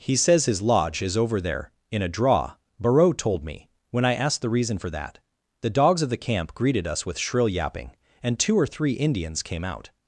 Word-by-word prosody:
"He 135 - 0
says 155 +4 +6
his 105 -5 0
lodge 90 -8 +2
is 95 -1 -2
over 115 -2 +1
there 90 -3 -5 0.2
in 110 - -2
a 90 - -2
draw," 85 - +1 0.2
Barreau 150 - +5
told 90 - -2
me, 75 -2 -13 0.2
when 125 +1 0
I 125 -1 +4
asked 150 +5 0
the 120 - -2
reason 115 -3 0
for 90 +1 -7
that. 75 -2 -9 0.4
The 115 - -3
dogs 155 +4 +5
of 145 - -1
the 115 - -2
camp 95 -10 -4
greeted 120 -8 0
us - - -3
with - - -7
shrill 120 -2 +1
yapping, 90 -3 -6 0.3
and 120 -1 -2
two 215 0 +3
or - - +5
three 150 -4 -2
Indians 95 - -2
came 85 0 -7
out. 95 - -9
115 Hz, 220 wpm, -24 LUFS, 90-130 Hz, 0.4 s, says